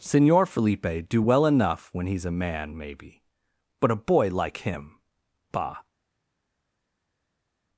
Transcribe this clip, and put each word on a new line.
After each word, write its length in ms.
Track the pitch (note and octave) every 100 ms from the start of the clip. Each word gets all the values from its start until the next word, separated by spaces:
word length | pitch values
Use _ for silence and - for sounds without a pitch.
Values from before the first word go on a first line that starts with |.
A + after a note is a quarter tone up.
Senor 440 | - C#3+ D3 F3 F#3
Felipe 600 | - G#2+ G2+ F2+ E2 E2+
do 120 | A#2
well 240 | A2 C3
enough 460 | D#3 C#3+ F#2+ E2 -
when 140 | - F#2
he's 180 | G2
a 80 | F2
man, 460 | F2 F2 D#2 D2+ D#2+
maybe; 440 | D2 C#2+ D#2+ _ _ _ _ _ _ _
but 80 | B2
a 60 | A2
boy 340 | - F3 G#2
like 260 | F2+ D#2+ -
him! 420 | A2 D#2 D2+ _ _ _ _ _ _
Bah!" 320 | - E2+ - _ _ _ _ _ _ _ _ _ _ _ _ _ _ _ _ _ _ _